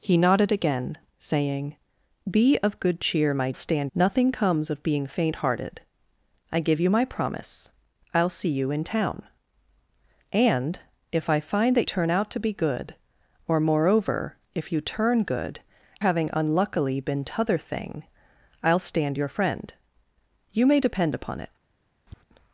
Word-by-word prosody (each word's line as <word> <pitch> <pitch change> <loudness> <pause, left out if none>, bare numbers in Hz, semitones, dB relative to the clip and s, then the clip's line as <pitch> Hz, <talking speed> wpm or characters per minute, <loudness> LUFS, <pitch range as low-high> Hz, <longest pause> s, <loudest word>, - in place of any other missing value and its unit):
He 180 -4 +3
nodded 190 +5 +5
again, 155 -9 -1 0.2
saying, 145 -1 -2 0.5
'Be 230 +9 +5
of 210 0 0
good 180 -2 0
cheer, 150 -4 +2
my 130 -1 0
stand. 145 -5 -1
Nothing 250 +8 +3
comes 180 -10 +1
of 150 -1 -5
being 145 -3 0
faint 160 +3 -2
hearted. 125 -5 -3 0.7
I 165 - +1
give 160 0 +1
you 180 +1 +3
my 225 +5 +4
promise - - -5 0.4
I'll 170 +1 +3
see 180 -1 0
you 135 -1 -1
in 150 +2 -2
town. 220 +5 -2 1.1
And, 190 - +2 0.3
if 165 -1 -1
I 150 -1 +4
find 210 +11 +1
that 240 - +3
turn 170 -4 0
out 200 +5 +1
to 240 - -4
be 220 -1 -1
good; 155 -9 -3 0.5
or, 160 -1 +2
moreover, 160 +7 +2 0.2
if 170 +1 -6
you 155 - +1
turn 225 +7 +1
good, - - -5 0.4
having 170 -6 +1
unluckily 155 -3 0
been 140 +1 -3
t'other 225 - 0
thing, - - -9 0.6
I'll 165 +2 +4
stand 145 -6 -1
your 145 -1 -1
friend. - - -3 0.8
You 245 +4 +4
may 290 0 +6
depend 190 - +1
upon - - -8
it.' - - -12
165 Hz, 150 wpm, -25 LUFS, 150-205 Hz, 1.1 s, may